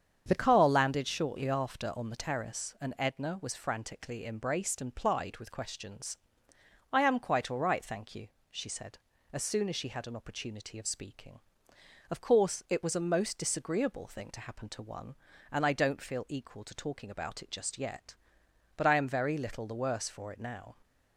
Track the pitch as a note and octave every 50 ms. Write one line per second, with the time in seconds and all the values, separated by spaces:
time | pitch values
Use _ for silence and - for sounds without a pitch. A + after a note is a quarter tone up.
0 | _ _ _ _ _ - - - - C4+ B3 G#3+ D#3+ C#3+ C#3 C#3 C3+ C3+ C#3 C#3+
1 | C3 - - - E3+ C3+ - - C3+ C3 C3+ C3+ C3 B2+ - - - A2+ - -
2 | A#2 A2 A2+ - - D#3+ C#3+ B2 A2 A2+ - - - - - _ D3 C3 - -
3 | C3+ - - - C#3 D#3 F3+ F#3+ - C3+ - - - C#3+ A#2 A2 A2+ - - _
4 | - - A#2+ A#2 - A#2 A2+ A2 - B2+ D3 F3+ G3 - - - C3+ B2 - -
5 | - A3 F#3 C3 - F#2+ - - A#2+ - - - A#2 - - - - G2 G2+ A2
6 | - - - _ _ _ _ _ _ _ - _ _ - - _ _ _ - C4
7 | C#4+ C#4 C4 A#3+ - - D3+ B2+ - - B2+ B2 D3+ F#3 D#3 F#2+ - - A#2 G#2
8 | G#2+ - - G2+ G#2+ G#2+ _ _ _ _ - - - G#2 - - G#2 G2+ - -
9 | _ _ _ _ _ _ - C3 - - - G#3 G#3 F#3+ D#3+ - - B2+ - B2+
10 | - A#2+ A#2 A2+ _ - - - - A#2+ G#2+ G#2+ - - - A2 G#2+ - - -
11 | G2+ G2+ - - - G2+ - - _ _ _ _ _ - - - - - - -
12 | _ - F3 - - - A#3+ A3 G3 F3 - - - _ F#3 E3 - E3 - F3
13 | E3+ F3 E3+ E3+ G#3+ - - - - - - E3 - - D#3+ G3+ C#4 B3 - -
14 | - - - - - - - A#2 - - - - G#2+ G#2 - - A2 G#2+ A2 -
15 | - - C3+ _ _ - - - - - - D3 D3+ D3 C#3+ - D3 C#3 - -
16 | - - C3+ B2 A2+ _ D3 C3+ - - - G#2+ A2 - A2+ - - D3+ C#3+ -
17 | - G2+ G2 F2 E2 D2 - - - _ - G2 - - - - C3+ A2+ - -
18 | _ - - _ _ _ _ _ _ _ _ _ _ _ _ - D#3 D3+ D3+ D3
19 | C#3 B2+ C3+ B2+ B2+ C#3+ D#3 D3+ B2+ A2+ - - A2+ G#2+ A2+ A#2 B2+ C3+ A#2+ A2
20 | - - - - G2+ G#2 G2 - A2+ B2 A#2 F#2 G2 G2+ - _ _ _ _ _
21 | _ _ _